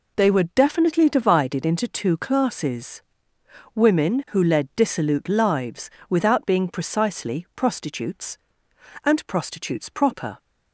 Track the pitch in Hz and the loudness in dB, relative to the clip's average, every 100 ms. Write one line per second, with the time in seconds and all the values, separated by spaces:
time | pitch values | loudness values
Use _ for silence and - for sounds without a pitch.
0 | _ - 196 196 170 - 285 - 330 330 | _ 2 4 4 2 2 2 2 0 4
1 | 311 269 220 165 131 139 160 170 240 - | 2 4 4 2 2 -2 -2 -2 -4 -2
2 | 196 165 - 269 262 - 143 120 117 - | 0 0 0 0 0 -2 -4 -4 -10 -18
3 | _ _ _ _ _ - - - 220 175 | _ _ _ _ _ -20 -10 2 4 4
4 | 156 254 - 202 170 156 135 - 220 - | 2 0 -2 2 4 2 0 0 0 2
5 | 151 143 - 214 220 147 120 - - - | 0 0 0 0 2 0 -4 -12 -20 -20
6 | - 180 214 - - 185 185 - - - | -2 0 2 0 0 0 0 -6 -6 -2
7 | 214 - 120 135 - - 254 - 156 - | -2 -4 -6 -8 -8 -2 -2 -2 -12 -6
8 | - - - - _ _ _ _ - - | -8 -8 -14 -16 _ _ _ _ -20 -6
9 | 285 302 - 180 - - - 120 - - | -2 -2 -2 -6 -6 -14 -8 -8 -8 -2
10 | 277 - 113 101 _ _ _ | -2 -2 -10 -12 _ _ _